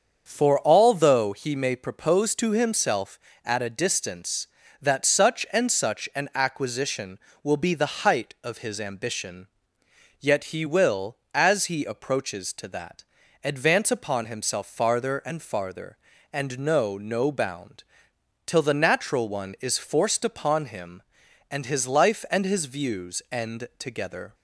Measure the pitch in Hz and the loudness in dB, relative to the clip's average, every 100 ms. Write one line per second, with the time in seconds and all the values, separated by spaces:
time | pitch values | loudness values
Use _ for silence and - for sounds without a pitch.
0 | _ _ - - 147 139 147 175 233 196 | _ _ -20 0 4 4 6 8 8 6
1 | 151 127 104 101 156 139 131 127 - 110 | 6 6 2 -4 -6 -2 -2 -2 -8 -4
2 | 156 185 220 - 226 208 233 214 - 101 | 2 2 2 0 0 2 0 0 0 -2
3 | 98 - - _ - 123 120 117 185 - | -4 -14 -20 _ -2 -2 -2 -2 0 0
4 | 110 87 - - - _ - _ 135 135 | -4 -8 -6 -8 -8 _ -20 _ 0 2
5 | - - 214 - - 214 247 - 117 107 | 2 4 4 4 -4 -2 0 0 -2 -4
6 | - 139 143 135 131 - 131 120 139 - | -6 -8 -6 -2 -2 0 -6 -4 -4 -6
7 | 98 95 _ _ 147 147 180 156 147 - | -10 -14 _ _ -2 0 2 0 -2 0
8 | 208 147 - - 120 113 117 104 101 98 | 2 2 -2 -12 -12 -8 -8 -6 -8 -6
9 | 120 - 95 90 95 _ _ _ _ _ | -6 -6 -10 -14 -20 _ _ _ _ _
10 | _ _ 139 147 - 160 156 175 170 98 | _ _ 2 2 2 -6 0 2 2 2
11 | 98 - _ - 170 202 - 160 110 107 | -6 -12 _ 2 2 2 -2 -2 -4 -8
12 | - 135 - 104 90 - 98 92 85 - | -2 -2 -2 -8 -8 -10 -10 -10 -12 -16
13 | _ _ _ _ 143 135 147 180 214 233 | _ _ _ _ -8 0 4 4 4 -2
14 | - 127 110 110 - 104 - - 117 120 | -2 -4 -2 -6 -4 -4 -6 0 2 2
15 | 131 135 - 165 - 107 95 92 95 - | 0 -6 -6 -10 -4 -4 -4 -8 -14 -16
16 | _ _ _ 147 139 127 143 156 107 98 | _ _ _ -6 -6 -4 2 2 2 -4
17 | 107 117 139 127 104 87 95 - _ _ | -4 0 0 0 -4 -4 -16 -20 _ _
18 | _ _ _ _ - 170 147 143 165 254 | _ _ _ _ 0 2 4 4 4 2
19 | - 135 113 101 95 - 127 - - 147 | 0 -2 0 -4 -6 -8 -4 -4 0 2
20 | 214 - 226 - 147 156 135 104 87 90 | 2 0 -2 -2 0 0 -2 -10 -14 -18
21 | _ _ _ _ _ 143 120 139 123 143 | _ _ _ _ _ -8 -4 -4 2 4
22 | 190 214 - 185 190 202 143 139 135 98 | 4 2 -2 -2 0 -2 -2 -4 -2 -2
23 | 90 - _ 123 113 113 117 _ 135 110 | -6 -10 _ -6 -6 -8 -12 _ -10 -8
24 | 92 90 95 _ | -8 -10 -14 _